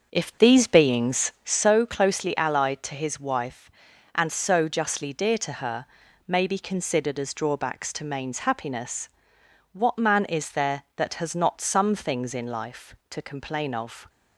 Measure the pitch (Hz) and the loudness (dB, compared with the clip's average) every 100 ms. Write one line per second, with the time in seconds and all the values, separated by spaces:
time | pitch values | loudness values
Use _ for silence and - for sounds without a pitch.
0 | _ 175 - _ 233 254 233 170 143 123 | _ -4 -4 _ 8 8 8 8 8 2
1 | 120 131 - _ - - 214 214 233 - | 0 -2 -4 _ -6 2 4 4 2 2
2 | 196 190 180 - 156 147 135 139 - 143 | 2 2 -4 -2 0 2 0 -2 -8 -6
3 | 151 139 139 131 123 - - _ - - | -6 -6 -4 -2 -4 -10 -20 _ -20 -20
4 | _ - 165 - - 175 160 165 151 - | _ -4 -2 -4 2 2 2 -2 -4 -6
5 | 147 135 208 226 - 131 131 117 131 _ | -8 -4 -2 -2 -4 -8 -6 -8 -10 _
6 | _ _ - 180 185 196 - 190 - 165 | _ _ -2 0 0 -4 -4 -6 0 0
7 | 143 139 139 - 151 143 127 - - - | 0 -4 -8 -4 -2 -2 -4 -6 -10 -10
8 | 151 139 131 123 - 269 151 127 127 - | -8 -6 -6 -4 -4 -2 -6 -8 -8 -12
9 | - _ _ _ _ _ _ 185 233 - | -12 _ _ _ _ _ _ -2 -2 0
10 | 226 202 202 165 - - 139 139 _ - | 2 2 2 -4 -4 -2 -2 -2 _ -6
11 | 160 - 165 170 170 - - 196 202 202 | -6 -4 -6 0 0 0 0 2 2 0
12 | - 127 123 123 120 113 113 123 - - | -2 -4 -4 -6 -6 -6 -8 -12 -20 -20
13 | _ - - 139 - 156 151 117 117 - | _ -12 -10 -14 -8 -6 -4 -4 -8 -14
14 | - _ _ | -20 _ _